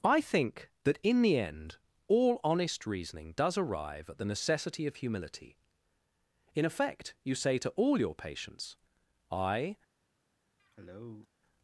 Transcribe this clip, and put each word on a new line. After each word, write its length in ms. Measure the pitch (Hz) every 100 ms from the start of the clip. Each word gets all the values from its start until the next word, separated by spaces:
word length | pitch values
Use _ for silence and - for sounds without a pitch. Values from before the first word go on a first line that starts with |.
I 160 | 202 311
think 500 | - 190 117 - - _
that 160 | - 147
in 180 | 202 247
the 160 | 226 143
end 400 | 87 76 78 - _ _ -
all 320 | 220 247 240
honest 440 | 156 170 175 - 110
reasoning 460 | 95 82 82 78
does 220 | 82 160 190
arrive 520 | 165 82 76 73 -
at 80 | 76
the 80 |
necessity 640 | 101 104 - 156 - - 147
of 80 |
humility. 640 | - 127 104 78 - - _ _ _ _ _ _ _ _ _ _
In 100 | -
effect 480 | 160 - 277 - - -
you 120 | 135
say 220 | 131 139 127
to 100 | -
all 240 | - 254 262
your 160 | 101
patients: 600 | - 78 71 - - - - _ _ _ _ _
"I 460 | 90 95 107 160 208 _ _ _ _ _ _ _ _ _ - 87 95 117 107 107 _ _ _